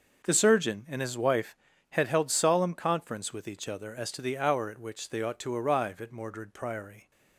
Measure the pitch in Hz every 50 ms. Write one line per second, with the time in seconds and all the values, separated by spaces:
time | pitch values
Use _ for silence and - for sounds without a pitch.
0 | _ _ _ _ - - 165 - - 214 220 214 156 113 104 101 120 160 143 131
1 | 135 123 123 120 117 135 131 113 107 - - _ _ _ _ _ _ _ - -
2 | 147 113 151 160 151 139 - - - 160 170 180 185 180 165 - - 165 170 165
3 | - - 113 104 101 - - 107 - 110 101 - - - 104 98 104 107 113 123
4 | 117 - - - 127 127 131 135 139 147 143 127 113 104 107 123 113 113 110 -
5 | - - - 113 110 117 120 _ - 131 120 120 117 143 147 135 120 101 92 -
6 | 110 113 120 113 110 110 107 110 110 104 _ - 131 120 113 107 101 101 104 110
7 | - _ _ _ _ _ _